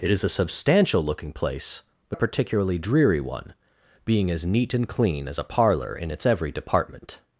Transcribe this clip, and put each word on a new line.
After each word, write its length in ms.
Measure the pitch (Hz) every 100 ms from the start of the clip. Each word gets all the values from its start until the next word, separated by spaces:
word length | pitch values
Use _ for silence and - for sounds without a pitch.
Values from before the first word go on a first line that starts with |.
It 80 | 87
is 140 | 101
a 60 | 95
substantial 720 | - 87 - - 185 196 98
looking 280 | 76 76 78
place, 520 | - 71 67 - - _ _ _
but 80 |
a 40 |
particularly 640 | - 113 - 127 107 95 87
dreary 420 | 87 147 135 78
one, 360 | 65 64 - - _ _ _ _
being 260 | - 110 92
as 140 | 82
neat 300 | 87 110 120
and 120 | 120 117
clean 400 | - 110 73 69
as 120 | -
a 40 |
parlor 540 | - - 113 80 55 52
in 140 | 82
its 160 | 76 127
every 240 | 113 -
department. 720 | - - 90 - - - - _